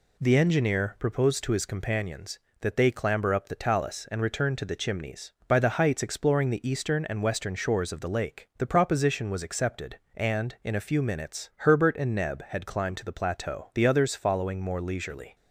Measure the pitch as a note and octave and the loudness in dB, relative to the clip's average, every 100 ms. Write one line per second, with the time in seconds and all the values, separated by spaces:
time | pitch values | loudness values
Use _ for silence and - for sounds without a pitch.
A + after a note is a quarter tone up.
0 | _ _ B2 B2+ E3 D#3+ A#2 G2 G2+ - | _ _ 4 6 6 4 4 2 0 -2
1 | A#2+ - C3 C3+ - G#2+ - G2 G#2+ A2 | -4 2 2 2 -2 -2 -2 -6 -2 -2
2 | G2 D2 - - _ _ A2 - B2+ - | -4 -10 -14 -16 _ _ -4 2 2 2
3 | G#2 G#2+ G#2 G2 - - B2 G#2 C#2 - | 0 0 2 0 -2 -6 0 0 0 -10
4 | - A2 A2+ - C#3 C3+ F#2+ F2+ - F#2+ | -8 -2 -2 0 -2 -2 -6 -4 -4 -4
5 | C#2+ - - _ _ B2 A#2+ - D#3+ C3+ | -8 -14 -18 _ _ 2 2 2 2 2
6 | - - D3 C#3+ C3+ A#2 C3 C3 - D3+ | -4 0 2 2 0 -2 -2 -4 0 -2
7 | D#3 G#2+ A2 A2 G#2 F#2 - G#2+ F2+ D#2 | -2 0 0 0 -6 -4 0 0 0 -4
8 | E2+ A2 G2 - - _ B2+ F3 F3+ D3 | -4 -2 -4 -8 -20 _ 2 4 4 4
9 | C#3 - A2 F#2+ E2 - B2 - C2+ - | 2 0 -4 -4 -4 -2 -2 -2 -12 -12
10 | _ - A2+ A2 A#2+ - - G#2+ - D3+ | _ -4 -2 0 -4 -6 -4 -4 0 0
11 | B2+ E2+ D#2 - - _ - D#3 D#3+ - | 0 -2 -6 -10 -14 _ 4 6 6 2
12 | C3 G#2+ D#2+ C#2 - G2 - G#2 F#2+ F#2 | -2 0 0 -4 -6 -8 -4 -4 -4 -4
13 | - - F#2 F2 - - - - A#2+ C3+ | -10 -4 -4 -4 -6 -8 -6 2 4 4
14 | C3+ - G2+ F#2+ F#2+ F#2+ F#2+ F2+ F2 F#2 | 2 0 0 0 -2 -4 -4 -2 -2 -4
15 | F2+ C#2+ B1 _ _ | -6 -12 -14 _ _